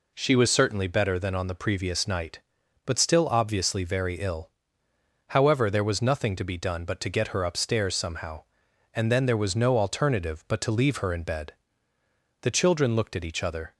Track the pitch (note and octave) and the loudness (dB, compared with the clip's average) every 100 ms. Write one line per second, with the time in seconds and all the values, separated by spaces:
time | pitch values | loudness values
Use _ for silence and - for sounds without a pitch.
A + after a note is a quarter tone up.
0 | _ - - B2+ B2 - C3+ G#2 F#2+ G#2 | _ -8 2 6 6 6 2 2 0 2
1 | G2 F#2 G2 F#2 F#2 F2+ - F#2+ F#2 E2+ | 2 0 -2 -2 -4 -4 -2 -2 -2 -2
2 | - F2+ D#2+ - _ _ _ _ - B2 | -2 -4 -4 -14 _ _ _ _ -4 0
3 | - E3+ D#3+ A#2 A2 G#2 - G2+ F2+ F#2+ | 4 4 4 2 2 0 0 -2 -2 -2
4 | F#2 F2 G2 E2 - _ _ _ _ _ | -2 -2 -4 -4 -10 _ _ _ _ _
5 | _ _ _ C#3 C#3+ D3+ G#2+ G#2 G#2 G2+ | _ _ _ 2 4 4 2 2 0 0
6 | A#2+ C#3+ A2+ F#2 F#2 F2+ F#2+ E2+ F2 F#2+ | 0 0 -2 -4 -6 -4 -4 -6 -6 -6
7 | G2+ G#2+ A2 G#2 F2 - - A#2 F#2+ - | -4 -2 -2 -2 -2 -4 -2 -2 0 -4
8 | F2+ E2 E2 D#2 _ _ _ _ _ - | -6 -8 -10 -12 _ _ _ _ _ -2
9 | A2+ B2 C3 A2 G#2 G#2+ B2 B2 G2+ - | 2 2 2 2 0 2 2 2 0 0
10 | D3 A2+ E2 D#2 _ A2 - A2 C#3+ B2 | 0 0 -4 -8 _ -4 -2 2 0 0
11 | F#2+ F2 E2+ D#2 D2+ _ _ _ _ _ | -4 -4 -4 -6 -8 _ _ _ _ _
12 | _ _ _ _ B2 - F3+ E3 C3 A2+ | _ _ _ _ -2 2 2 4 2 2
13 | - G2 E2 - F2+ D#2+ D#2+ | 0 -4 -6 -4 -4 -4 -10